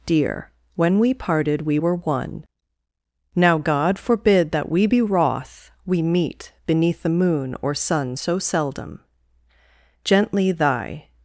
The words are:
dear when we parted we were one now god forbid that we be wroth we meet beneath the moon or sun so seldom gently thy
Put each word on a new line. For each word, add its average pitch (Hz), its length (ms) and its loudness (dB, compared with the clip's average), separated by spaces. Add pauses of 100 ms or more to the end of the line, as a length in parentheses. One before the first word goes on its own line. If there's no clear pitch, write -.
dear 151 440 0 (260)
when 175 220 2
we 240 160 2
parted 156 480 -2
we 151 160 0
were 170 220 0
one 147 480 -6 (880)
now 175 240 4
god 156 400 0
forbid 202 540 2
that 151 180 -4
we 185 160 2
be 240 160 2
wroth 160 720 -2 (140)
we 180 160 0
meet 170 500 -2 (140)
beneath 165 360 0
the 170 60 -2
moon 160 540 0
or 143 120 -2
sun 139 420 -4
so 175 240 -4
seldom 147 640 -6 (1040)
gently 196 480 2
thy 147 540 -2 (180)